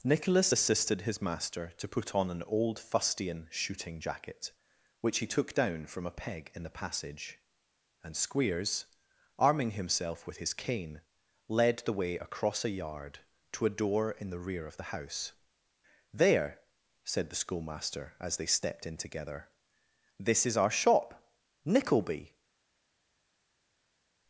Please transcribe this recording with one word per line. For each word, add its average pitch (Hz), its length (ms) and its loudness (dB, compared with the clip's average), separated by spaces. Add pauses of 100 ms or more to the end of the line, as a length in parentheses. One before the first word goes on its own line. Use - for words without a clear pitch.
Nicholas 180 480 4
assisted 110 520 2
his 101 200 -2
master 85 540 -4
to - 100 -6
put - 300 -4
on 95 160 2
an 85 140 -6
old 110 340 0
fustian 85 720 -2
shooting - 500 -6
jacket, - 520 -8 (480)
which 113 180 0
he 113 80 -2
took - 300 0
down 87 320 0
from 87 180 -8
a 87 60 -4
peg 85 440 -10
in 85 100 -8
the - 120 -10
passage; - 600 -8 (680)
and 80 100 -10
Squeers, 101 760 0 (500)
arming 139 320 4
himself 87 560 -4
with 82 100 -8
his 82 160 -4
cane, 82 480 -4 (480)
led 117 300 4
the - 160 0
way 90 220 0
across - 460 -2
a 120 60 -2
yard, 78 520 -6 (320)
to - 120 -2
a 110 60 4
door 107 400 2
in 101 180 -8
the 90 100 -6
rear 87 280 -4
of 78 100 -12
the - 160 -8
house. 73 400 -8 (800)
'There,' 107 480 6 (420)
said 82 280 -2
the - 60 -8
schoolmaster 80 840 -6
as 90 160 -4
they 80 100 -4
stepped - 400 -2
in 80 120 -6
together; 76 500 -8 (680)
'this 110 260 2
is 113 140 2
our 101 120 6
shop, - 640 4 (300)
Nickleby! 123 720 2 (1900)